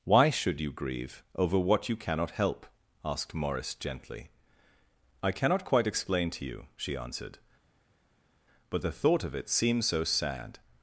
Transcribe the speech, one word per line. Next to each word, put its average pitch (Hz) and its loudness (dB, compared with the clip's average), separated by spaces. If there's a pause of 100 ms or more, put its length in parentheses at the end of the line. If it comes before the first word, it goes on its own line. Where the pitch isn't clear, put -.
"Why 123 6
should 82 -2
you 76 -2
grieve 65 -8 (120)
over 92 2
what 92 2
you 117 -2
cannot 82 -2
help?" - -2 (400)
asked 73 -6
Morris 71 -4
gently. 65 -10 (920)
"I 98 2
cannot 175 0
quite 120 4
explain 90 4
to - -8
you," 55 -8 (100)
she - -4
answered; 60 -8 (1300)
"but 87 -2
the 85 -2
thought 156 2
of 73 -6
it 67 -8
seems 117 0
so 80 0
sad." 64 -4 (260)